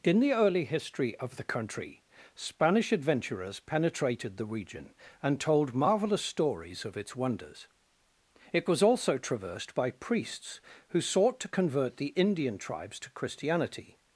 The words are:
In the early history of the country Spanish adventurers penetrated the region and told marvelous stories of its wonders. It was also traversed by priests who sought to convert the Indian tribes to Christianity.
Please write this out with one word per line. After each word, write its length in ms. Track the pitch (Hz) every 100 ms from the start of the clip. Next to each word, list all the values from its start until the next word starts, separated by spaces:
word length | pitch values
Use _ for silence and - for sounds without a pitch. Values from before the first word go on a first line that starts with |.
In 160 | 180 196
the 140 | 285
early 320 | 233 208 180
history 500 | 123 147 - - 123 -
of 180 | 127
the 80 | -
country 600 | - 123 107 - 82 - _ - -
Spanish 580 | - - - 156 214 214
adventurers 680 | 208 139 135 - 98 92 -
penetrated 800 | - 156 160 165 139 120 117 95
the 100 | 107
region 480 | 110 95 78 71 _ - -
and 180 | 143 143
told 360 | - 151 143
marvelous 480 | 123 160 214 208 202
stories 600 | - - 151 90 85 90
of 120 | 110 104
its 180 | 101
wonders. 520 | 123 127 104 76 - - _ _ _ _ _ _ _ -
It 160 | 269 254
was 140 | 170
also 380 | 202 247 - 139
traversed 560 | - 120 92 92 -
by 160 | - 127
priests 680 | - - 233 - - - - - - _
who 120 | 175
sought 380 | - 190 220 247
to 60 | -
convert 500 | - 180 135 127 -
the 160 | 143 -
Indian 400 | 196 180 135 98
tribes 420 | - 82 95 -
to 100 | -
Christianity. 880 | - 127 - 143 170 123 - - _ _